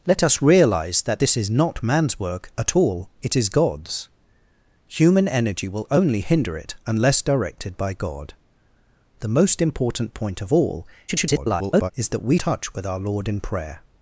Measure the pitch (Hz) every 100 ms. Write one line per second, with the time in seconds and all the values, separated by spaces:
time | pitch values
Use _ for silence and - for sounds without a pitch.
0 | - 190 160 - 139 185 139 90 82 87
1 | - 107 135 123 101 117 165 - 113 151
2 | 156 - 92 90 - - - 175 151 87
3 | 95 _ - 135 104 - 156 73 80 -
4 | - _ _ _ _ _ _ _ _ -
5 | 160 190 190 127 113 92 95 101 - 151
6 | 185 107 - 165 110 80 - - - 110
7 | 127 139 - 135 90 - 98 90 98 95
8 | 92 71 73 - _ _ _ _ _ _
9 | _ _ 110 123 190 - 165 - 120 -
10 | 113 - 107 92 98 160 113 85 - -
11 | - 170 160 - 71 92 98 196 92 -
12 | 107 - 110 175 - 131 - - 95 92
13 | 101 104 101 104 - 95 76 78 _ _